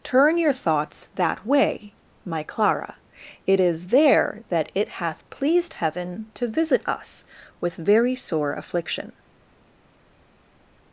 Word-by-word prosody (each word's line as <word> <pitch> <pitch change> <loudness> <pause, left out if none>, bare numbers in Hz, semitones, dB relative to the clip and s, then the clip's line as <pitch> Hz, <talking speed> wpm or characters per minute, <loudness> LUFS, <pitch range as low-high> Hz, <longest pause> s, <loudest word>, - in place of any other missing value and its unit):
"Turn 290 +6 +4
your 320 -4 +3
thoughts 155 - -1
that 180 +1 -1
way, 240 -6 +1 0.3
my 165 -4 -4
Clara! 215 +7 -1 0.5
it 195 0 +3
is 175 -1 +2
there 280 +8 +4
that - - -1
it - - -1
hath - - -6
pleased 335 +4 +1
Heaven 180 +6 -5
to 245 - -3
visit 320 +8 +1
us - - -1 0.4
with 175 0 -3
very 225 +9 +3
sore 155 - +2
affliction. 175 -2 -5
210 Hz, 120 wpm, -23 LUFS, 175-275 Hz, 0.5 s, Turn